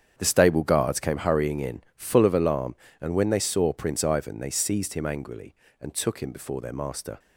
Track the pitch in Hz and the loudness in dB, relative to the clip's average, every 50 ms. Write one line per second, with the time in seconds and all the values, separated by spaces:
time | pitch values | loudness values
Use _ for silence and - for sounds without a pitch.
0 | _ _ _ _ 92 - - 101 90 90 80 80 78 - 85 76 64 69 71 - | _ _ _ _ -2 2 6 8 6 8 6 4 2 4 4 4 4 2 -2 -2
1 | - - 76 71 - 87 80 76 76 73 73 71 69 64 57 - _ _ _ _ | -2 -2 -4 0 0 2 2 2 2 0 -2 -4 -4 -6 -8 -10 _ _ _ _
2 | - - - 123 110 98 87 87 85 82 76 67 65 62 62 _ - - _ _ | -8 4 4 6 6 6 4 4 2 2 0 0 -4 -6 -10 _ -20 -20 _ _
3 | 76 80 87 95 101 107 107 101 - - - 98 87 80 69 - - 82 71 - | -6 -2 0 2 2 2 2 0 0 0 2 2 2 2 0 -2 -4 -4 -2 0
4 | - 78 78 73 69 - 52 55 65 69 - - - - 104 104 95 - - 82 | 0 0 0 0 -2 -6 -10 -8 -8 -6 -4 -4 -2 -2 -2 -2 -2 -4 -6 -4
5 | 76 76 73 71 65 - 60 55 50 - _ _ _ _ _ _ - 73 - - | -4 -4 -4 -6 -8 -10 -12 -14 -14 -18 _ _ _ _ _ _ -14 -10 -8 -4
6 | - 117 - - - 65 - - - - 69 65 60 60 62 69 71 69 67 - | -4 -4 -4 -4 -8 -10 -10 -10 -8 -8 -8 -6 -6 -8 -8 -6 -6 -6 -8 -8
7 | - - 55 - _ _ _ | -10 -12 -14 -14 _ _ _